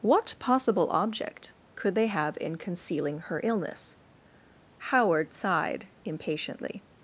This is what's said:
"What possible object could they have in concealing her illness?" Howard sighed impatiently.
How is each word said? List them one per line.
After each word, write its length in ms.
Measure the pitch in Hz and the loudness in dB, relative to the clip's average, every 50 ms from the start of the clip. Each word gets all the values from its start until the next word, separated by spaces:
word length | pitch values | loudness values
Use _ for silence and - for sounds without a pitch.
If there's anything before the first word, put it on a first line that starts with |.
"What 340 | - 208 285 415 453 - - - | 6 6 6 6 4 0 -8 -4
possible 500 | - 247 254 262 - - 196 190 165 - | 2 2 4 4 4 2 4 4 2 4
object 640 | - 156 190 220 214 - - - - - - - - _ - - - | 4 2 2 0 -2 -4 -6 -8 -8 -12 -16 -16 -16 _ -20 -20 -14
could 200 | - - 202 180 | -2 -2 0 2
they 140 | 220 226 | 2 2
have 300 | 226 208 156 151 151 156 - | 2 2 0 0 0 -2 -4
in 160 | - 156 165 | -4 -4 -4
concealing 640 | 165 - 196 175 - - - 175 147 147 143 147 156 | -6 -6 -6 -6 -6 -4 -4 -2 -2 -2 -2 -4 -6
her 220 | 165 - 175 151 - | -6 -6 -4 -2 0
illness?" 540 | 226 233 202 165 - - - - - - - - - - - _ - - - - - - - - - - | 0 0 0 -2 -4 -6 -8 -10 -10 -12 -14 -20 -20 -20 -20 _ -20 -20 -20 -20 -20 -20 -20 -20 -20 -20
Howard 560 | - - - 269 254 233 196 165 151 160 - - | -14 -4 0 2 4 4 4 4 2 2 -2 -6
sighed 560 | - - 202 180 156 156 - - - - - - - - | -4 0 0 2 2 2 0 -4 -6 -8 -16 -20 -12 -8
impatiently. 800 | - 156 156 - 165 151 151 - - - - - - - 196 - - - - | -8 -8 -6 -4 -4 -4 -4 -4 -8 -8 -8 -8 -8 -8 -10 -14 -18 -20 -20